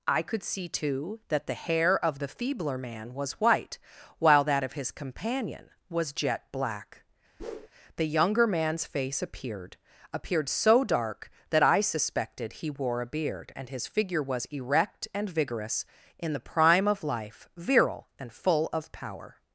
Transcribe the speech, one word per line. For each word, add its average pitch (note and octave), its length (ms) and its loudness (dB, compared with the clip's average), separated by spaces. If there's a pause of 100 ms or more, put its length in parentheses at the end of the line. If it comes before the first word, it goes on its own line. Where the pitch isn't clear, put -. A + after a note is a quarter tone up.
I D3 160 2
could - 200 -4
see, F3+ 240 -6
too, D3+ 600 -4
that D3+ 200 -2
the C3+ 60 -4
hair E3 500 0
of D3 160 -2
the C#3 80 -4
feebler F#3+ 500 -4
man A#2+ 360 -8
was C3+ 260 -6
white, G#3 380 2 (400)
while D3 260 8
that C#3 200 2
of C3 100 -6
his C#3 180 -6
companion F#3 800 -6 (200)
was E3 240 -2
jet - 380 -2
black. A#2 520 -6 (920)
The D#3+ 100 0
younger F#3+ 400 4
man's E3 400 0
face C#3 360 -4
appeared G#2+ 560 -8 (360)
appeared D#3 340 -2
so A#3 340 6
dark A#2+ 480 -2 (200)
that D#3 120 6
I D#3 200 6
suspected - 720 -4
he D#3 160 -6
wore B2+ 320 -2
a B2 40 -4
beard, B2 480 -4
and C3 140 -10
his B2+ 180 -6
figure F3+ 360 0
was C3 240 -2
erect C#3+ 680 0
and G#3 140 -2
vigorous, C3 560 -2 (340)
in D#3+ 140 -4
the C#3+ 80 -4
prime F3 480 4
of G3+ 160 0
life, A2+ 540 -6
virile E3+ 500 2 (100)
and A#2+ 140 -10
full D#3+ 400 0
of - 220 -4
power. G2 460 -10 (140)